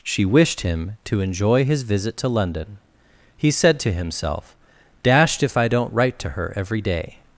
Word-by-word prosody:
She 100 Hz, -, 0 dB
wished 150 Hz, -, +4 dB
him 85 Hz, +3 st, -5 dB
to 105 Hz, -3 st, -2 dB
enjoy 105 Hz, +7 st, +2 dB
his 145 Hz, 0 st, 0 dB
visit 105 Hz, 0 st, -3 dB
to -, -, -2 dB
London. 100 Hz, -5 st, -3 dB, 0.6 s
He 150 Hz, -, +2 dB
said 160 Hz, +1 st, +4 dB
to 115 Hz, -, -1 dB
himself: 85 Hz, -3 st, -6 dB, 0.5 s
"Dashed 145 Hz, +5 st, +5 dB
if 140 Hz, -, -1 dB
I 120 Hz, -1 st, +3 dB
don't 120 Hz, 0 st, -1 dB
write 125 Hz, +2 st, +1 dB
to -, -, -7 dB
her -, -, -7 dB
every 100 Hz, +2 st, -4 dB
day!" 90 Hz, -6 st, -5 dB
110 Hz, 180 wpm, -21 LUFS, 95-130 Hz, 0.6 s, Dashed